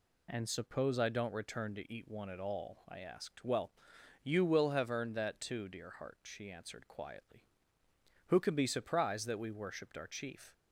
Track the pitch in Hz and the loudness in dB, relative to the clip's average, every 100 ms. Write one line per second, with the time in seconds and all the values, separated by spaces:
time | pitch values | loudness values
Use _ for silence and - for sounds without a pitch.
0 | _ _ - 120 113 - 110 - 135 123 | _ _ -6 -4 -2 -2 -2 2 2 4
1 | 117 117 117 104 107 120 110 101 90 113 | 4 2 0 -2 -4 -4 -4 -4 -8 -10
2 | - 107 98 92 98 98 82 - - 92 | -8 -8 -6 -4 -2 -2 -4 -12 -12 -10
3 | 90 57 - - 120 120 87 _ - - | -10 -10 -14 -8 2 2 2 _ -20 -20
4 | - - 127 170 175 160 151 143 117 117 | -20 -10 2 4 8 6 6 4 2 0
5 | 117 113 107 - - 123 95 92 82 - | 0 0 -2 -2 -4 -4 -4 -8 -12 -10
6 | 76 - - - 101 87 - - - - | -12 -12 -16 -12 -12 -12 -12 -16 -14 -10
7 | 71 52 _ - _ _ _ _ _ _ | -8 -10 _ -20 _ _ _ _ _ _
8 | _ _ _ 180 196 147 131 131 - 170 | _ _ _ 6 6 2 2 0 2 2
9 | 127 104 113 107 113 107 98 - - - | 2 0 -2 -2 -2 -4 -6 -6 -10 -10
10 | 82 - 139 - - _ _ | -8 -8 -8 -10 -20 _ _